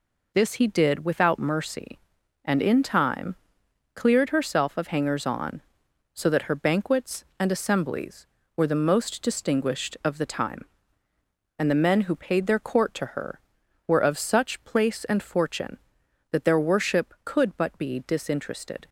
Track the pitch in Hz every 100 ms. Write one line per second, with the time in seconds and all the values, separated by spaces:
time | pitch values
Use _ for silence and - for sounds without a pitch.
0 | _ _ _ 190 220 - 240 175 151 147
1 | 160 165 175 - 143 156 - - - -
2 | _ _ _ _ - 139 202 247 269 185
3 | 139 50 50 185 _ _ _ _ _ -
4 | 233 240 269 311 - 165 143 - 175 151
5 | 143 143 135 117 76 - _ _ _ _
6 | _ - 165 151 - 147 151 180 - 262
7 | - - _ _ 190 185 - 202 156 -
8 | - - _ _ _ - 151 151 156 202
9 | - - - - - 139 135 127 - -
10 | 156 147 147 - 113 - - _ _ _
11 | _ _ _ _ _ - 151 147 165 202
12 | 185 156 - 185 190 214 - 233 214 -
13 | - - - - _ _ _ _ - 165
14 | 147 147 - 220 262 - - 226 220 -
15 | - 208 - 180 160 - - - _ _
16 | _ _ _ 156 - 160 156 202 - 180
17 | - - - - 240 - 165 _ 139 127
18 | - 160 - 147 - - - - -